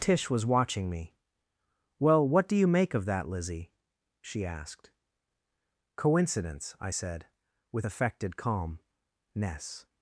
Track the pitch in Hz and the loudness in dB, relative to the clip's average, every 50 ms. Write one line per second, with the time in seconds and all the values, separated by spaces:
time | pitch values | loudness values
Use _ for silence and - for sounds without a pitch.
0 | - 196 185 160 - - 131 113 107 120 123 123 123 - - 104 95 90 87 82 | 4 4 2 2 2 0 -2 0 2 4 4 2 2 2 -2 -4 -4 -4 -4 -6
1 | 82 - _ _ _ _ _ _ _ _ _ _ _ _ _ _ _ _ _ _ | -8 -12 _ _ _ _ _ _ _ _ _ _ _ _ _ _ _ _ _ _
2 | 139 156 160 156 147 135 147 185 190 - 208 202 190 175 170 180 190 - - 117 | 4 6 6 6 6 6 4 2 4 4 4 4 6 6 6 4 4 2 0 -2
3 | 92 104 98 92 85 82 92 90 85 90 85 82 85 - _ _ _ _ _ _ | 0 0 0 -2 -2 -4 -4 -4 -4 -4 -6 -8 -10 -12 _ _ _ _ _ _
4 | _ _ _ _ _ - - 110 98 87 85 76 76 - - _ - _ _ _ | _ _ _ _ _ -8 -6 -4 -4 -4 -6 -8 -10 -14 -16 _ -20 _ _ _
5 | _ _ _ _ _ _ _ _ _ _ _ _ _ _ _ _ _ _ _ - | _ _ _ _ _ _ _ _ _ _ _ _ _ _ _ _ _ _ _ 0
6 | - 151 156 175 180 165 - 107 87 82 73 73 - - - _ - 95 92 - | 2 2 4 4 2 2 0 -4 -4 -4 -8 -10 -12 -14 -12 _ -8 -6 -6 -6
7 | 104 90 85 82 - _ _ _ _ _ _ _ _ _ - 113 107 107 - - | -6 -6 -8 -8 -12 _ _ _ _ _ _ _ _ _ -6 -4 -4 -4 -4 -2
8 | 127 113 - _ 110 95 87 - - 120 110 95 85 82 80 80 _ _ _ _ | -2 -4 -2 _ -6 -6 -6 -4 -2 -2 -2 -2 -2 -4 -8 -10 _ _ _ _
9 | _ _ _ _ _ _ _ 104 104 95 78 73 - - - - - _ _ _ | _ _ _ _ _ _ _ -4 -4 -4 -4 -8 -12 -14 -14 -16 -20 _ _ _